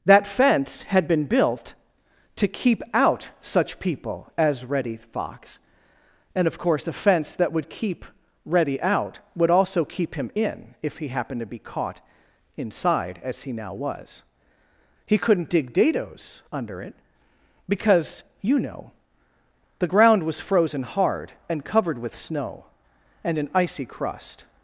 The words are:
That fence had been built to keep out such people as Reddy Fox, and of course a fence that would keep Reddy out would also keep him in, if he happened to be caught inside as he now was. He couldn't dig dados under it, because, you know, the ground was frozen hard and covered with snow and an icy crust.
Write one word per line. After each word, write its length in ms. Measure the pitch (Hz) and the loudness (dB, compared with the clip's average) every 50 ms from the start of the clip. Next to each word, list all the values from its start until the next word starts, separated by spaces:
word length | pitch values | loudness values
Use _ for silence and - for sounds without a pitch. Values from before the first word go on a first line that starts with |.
| _ | _
That 220 | 185 196 202 202 | 8 6 6 6
fence 560 | - - - 262 277 185 139 135 - - - - | 2 0 2 4 4 4 2 0 -2 -8 -12 -6
had 260 | - 196 190 165 | 0 0 0 2
been 180 | 151 170 151 147 | 4 0 0 2
built 480 | 127 208 269 190 123 117 - - - - _ _ _ _ _ _ _ _ _ _ _ _ | 0 2 2 2 2 0 -4 -10 -20 -20 _ _ _ _ _ _ _ _ _ _ _ _
to 100 | - - | -2 -2
keep 340 | - - - - - - - - - - | -2 -2 0 2 2 2 2 -4 -2 0
out 380 | 226 277 196 127 - - - - _ | 2 4 4 2 0 -6 -18 -20 _
such 380 | - - - 196 160 - - - | -12 0 0 0 0 0 -6 -4
people 520 | - 190 147 - - 113 98 90 104 - _ | -4 -4 -4 -2 -4 -8 -8 -8 -10 -8 _
as 280 | - 160 151 143 123 127 | 2 2 2 2 -2 -4
Reddy 320 | 120 139 139 120 120 113 | -4 -4 -2 -2 -4 -6
Fox, 640 | 113 - _ - 120 85 78 - - - - - - _ _ _ _ _ _ _ _ _ _ _ _ _ _ _ | -8 -12 _ -6 -6 -6 -6 -8 -14 -18 -20 -20 -20 _ _ _ _ _ _ _ _ _ _ _ _ _ _ _
and 120 | 190 175 | 0 0
of 100 | 160 - | 0 -2
course 300 | - - 180 156 147 - | 0 0 0 0 0 -2
a 60 | 165 143 | -6 -8
fence 420 | - - 202 185 165 151 - - | 2 4 4 4 4 0 -4 -2
that 160 | - 175 - | -2 -2 0
would 180 | 165 160 143 - | 0 -4 -4 -4
keep 360 | - - 226 208 175 - - - _ _ _ _ _ _ _ | -8 -6 -4 -4 -4 -6 -12 -20 _ _ _ _ _ _ _
Reddy 360 | 151 165 175 160 143 135 135 | 0 2 2 2 2 -2 -2
out 380 | - 185 208 147 107 95 - - _ _ _ | 0 0 0 0 -2 -4 -10 -16 _ _ _
would 160 | 170 170 160 | 0 2 4
also 320 | 170 185 190 - - 180 151 | 4 4 4 2 0 -2 -2
keep 320 | - - - 175 - - | -2 -2 -4 -4 -4 -4
him 160 | 156 131 107 - | -6 -8 -4 -2
in, 400 | 208 220 139 95 - - 117 - _ - | -2 -2 -2 -4 -8 -14 -20 -14 _ -8
if 160 | 147 - - | -8 -6 -6
he 80 | 160 | -10
happened 340 | 131 127 135 117 - 131 120 | -6 -4 -6 -6 -4 -6 -8
to 60 | 117 | -6
be 120 | 101 120 110 | -8 -10 -14
caught 420 | _ - - 160 123 92 92 - _ _ _ _ _ _ _ _ _ _ _ | _ -10 -6 -6 -6 -6 -6 -12 _ _ _ _ _ _ _ _ _ _ _
inside 600 | - 131 110 - - - 180 165 123 87 90 92 - - | -10 -8 -8 -8 -2 0 0 2 2 -2 -4 -8 -8 -8
as 200 | 131 120 - - | -8 -8 -8 -8
he 100 | 135 120 | -8 -8
now 200 | 113 107 95 92 | -8 -8 -8 -8
was. 500 | 107 139 143 - 92 92 - - - _ _ _ _ _ _ _ _ _ _ _ _ _ _ _ _ _ | -6 -6 -6 -6 -8 -12 -16 -18 -20 _ _ _ _ _ _ _ _ _ _ _ _ _ _ _ _ _
He 120 | - 208 | 0 0
couldn't 320 | 202 - - 208 180 165 - | 0 4 2 2 2 2 0
dig 240 | 175 165 135 127 117 | 0 0 0 2 2
dados 680 | 180 226 311 294 - 113 90 78 - - - - - _ _ - | 2 2 2 2 -2 -6 -8 -12 -18 -18 -18 -18 -20 _ _ -6
under 300 | 143 120 101 95 90 104 | -6 -6 -6 -8 -10 -10
it, 120 | 185 - _ _ _ _ _ _ _ _ _ _ _ _ _ _ | -10 -14 _ _ _ _ _ _ _ _ _ _ _ _ _ _
because, 560 | - 196 - - 220 196 175 151 - - - - _ _ _ - | -4 -4 0 4 4 4 4 4 0 -8 -12 -16 _ _ _ 0
you 160 | 202 285 269 | 2 2 2
know, 320 | 156 113 90 90 - 117 _ _ _ _ _ _ _ _ _ _ _ _ _ _ _ _ _ _ | 0 -2 -8 -12 -14 -16 _ _ _ _ _ _ _ _ _ _ _ _ _ _ _ _ _ _
the 80 | 180 | -4
ground 380 | 160 175 202 226 226 220 196 160 | 2 6 8 8 8 8 6 2
was 180 | 160 - - | -2 -4 -4
frozen 420 | - - 196 185 170 156 - 135 127 | -4 2 2 4 4 2 0 -4 -6
hard 500 | - - 196 190 147 98 80 78 - - _ _ - | -4 0 0 2 2 0 -2 -6 -12 -16 _ _ -6
and 140 | 165 151 - | -6 -6 -4
covered 360 | - - 220 196 170 143 120 | 2 0 2 2 2 -4 -4
with 180 | 117 - - | -6 -8 -8
snow 480 | - - - 160 147 127 98 92 90 - _ _ _ _ _ _ _ _ _ _ _ - | -10 -10 -6 -4 -4 -4 -6 -8 -12 -16 _ _ _ _ _ _ _ _ _ _ _ -4
and 160 | 185 160 156 | -2 -2 -2
an 100 | 147 - - | -2 0 0
icy 320 | 185 180 170 - - 131 | 0 0 0 -2 -8 -8
crust. 600 | - - - 135 101 - - - - - - - _ _ _ | -10 -6 -6 -4 -4 -4 -8 -14 -16 -18 -20 -20 _ _ _